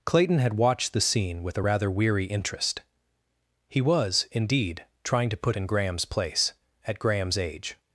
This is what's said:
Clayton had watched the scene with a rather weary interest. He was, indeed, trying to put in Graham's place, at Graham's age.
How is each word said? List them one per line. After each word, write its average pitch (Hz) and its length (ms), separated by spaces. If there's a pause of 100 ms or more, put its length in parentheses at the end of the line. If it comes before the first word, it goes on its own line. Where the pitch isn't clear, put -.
Clayton 170 340
had 123 140
watched 120 400
the 107 80
scene 87 420
with 87 140
a 101 60
rather 101 300
weary 101 340
interest. - 580 (880)
He 135 120
was, 127 500
indeed, 110 540 (180)
trying 120 260
to 104 80
put 113 200
in 95 100
Graham's 98 380
place, - 480 (340)
at 107 120
Graham's 98 400
age. 80 380 (180)